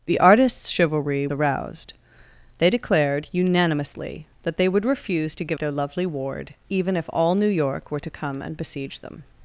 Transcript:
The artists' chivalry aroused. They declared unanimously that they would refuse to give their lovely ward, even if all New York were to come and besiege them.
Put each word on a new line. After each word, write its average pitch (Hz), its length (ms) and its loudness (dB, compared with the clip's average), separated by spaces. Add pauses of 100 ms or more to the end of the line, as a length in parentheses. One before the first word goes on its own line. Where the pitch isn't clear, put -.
The 180 140 0
artists' 226 500 6
chivalry 147 600 0
aroused. 139 640 -2 (640)
They 175 120 4
declared 151 640 0
unanimously 175 920 0 (180)
that 165 140 -4
they 185 100 4
would 196 180 2
refuse 170 500 -2
to - 80 -6
give 151 160 -6
their 151 120 -4
lovely 143 360 -2
ward, 139 480 -6 (160)
even 190 260 0
if 165 140 -2
all 165 240 2
New 208 140 4
York 147 420 0
were 147 100 -2
to 151 100 -8
come 139 320 -6
and 160 140 -8
besiege 139 440 -8
them. - 240 -16 (200)